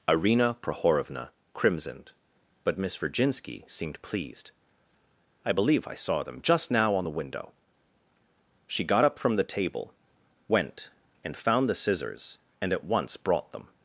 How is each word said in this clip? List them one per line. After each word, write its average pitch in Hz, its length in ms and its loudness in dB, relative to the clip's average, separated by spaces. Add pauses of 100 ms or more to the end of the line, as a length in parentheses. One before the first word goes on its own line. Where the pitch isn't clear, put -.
Arina 113 540 4
Prohorovna 71 680 0 (240)
crimsoned, 80 580 -2 (520)
but 85 140 0
Miss 95 200 -4
Virginsky - 720 -2
seemed 78 320 -8
pleased. - 480 -8 (960)
"I 117 60 0
believe 107 380 2
I 60 60 -10
saw 78 300 -2
them 64 180 -10
just 165 300 2
now 110 240 4
on 92 100 0
the 78 140 -4
window." 71 360 -8 (1120)
She - 160 -4
got 104 220 4
up 143 140 2
from 113 180 0
the 98 160 0
table, - 420 -4 (540)
went - 420 0 (340)
and 78 120 -8
found 120 340 2
the 95 60 0
scissors, 67 640 -4 (200)
and 92 140 0
at - 100 -4
once 85 320 -2
brought - 360 -2
them. 55 180 -14 (160)